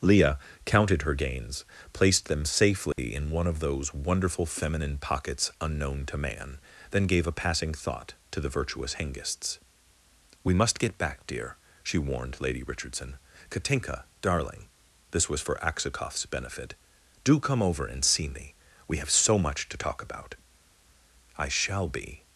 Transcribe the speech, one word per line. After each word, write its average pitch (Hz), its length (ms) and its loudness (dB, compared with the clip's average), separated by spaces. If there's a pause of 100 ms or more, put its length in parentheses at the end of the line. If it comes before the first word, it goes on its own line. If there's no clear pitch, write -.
Leah 90 360 8 (260)
counted 101 380 4
her 71 100 0
gains, 65 500 -4 (300)
placed 95 340 4
them 76 160 0
safely 78 680 2
in 73 160 -4
one 82 160 0
of 82 140 0
those 71 340 -2
wonderful 87 540 0
feminine 78 500 -2
pockets - 540 -4 (100)
unknown 71 460 -2
to - 100 -6
man, 65 420 -6 (300)
then 98 160 2
gave 87 220 4
a 82 100 -2
passing 82 340 0
thought - 440 -8 (160)
to - 100 -4
the 76 80 -2
virtuous 65 460 -4
Hengists. - 680 -6 (840)
"We 92 80 4
must 107 260 2
get - 200 -2
back, 71 280 -4
dear," 60 300 -8 (260)
she - 160 -2
warned 64 400 -4
Lady 64 240 -4
Richardson. 64 560 -10 (300)
"Katinka, - 560 -2 (160)
darling" 85 480 0 (420)
this - 180 2
was 73 120 -2
for - 180 -2
Aksakoff's - 640 -4
benefit 62 500 -8 (500)
"do 147 160 8
come 131 200 2
over 82 240 2
and 62 200 -2
see - 240 2
me. - 260 -12 (320)
We 80 120 -2
have 76 120 -6
so - 260 6
much 76 320 0
to - 80 -10
talk - 260 -4
about." - 320 -14 (1040)
"I 73 100 -2
shall 98 400 0
be 67 340 -10 (140)